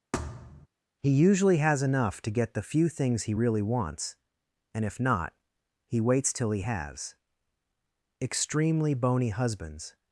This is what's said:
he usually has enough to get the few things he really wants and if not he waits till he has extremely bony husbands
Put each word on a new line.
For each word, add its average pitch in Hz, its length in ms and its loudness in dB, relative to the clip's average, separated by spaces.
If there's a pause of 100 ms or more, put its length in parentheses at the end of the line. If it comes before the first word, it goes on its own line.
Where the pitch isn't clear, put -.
(1000)
he 139 100 2
usually 185 480 6
has 147 220 2
enough 135 420 0
to 113 80 -2
get 113 240 -2
the 104 80 -4
few 160 280 0
things 123 340 0
he 107 120 -2
really 110 300 2
wants 104 540 -4 (560)
and 110 120 -2
if 101 140 -6
not 120 340 0 (540)
he 117 140 -2
waits 127 320 2
till 113 180 -2
he 104 120 -2
has 85 540 -8 (1040)
extremely 156 720 0
bony 127 380 0
husbands 98 640 -4 (160)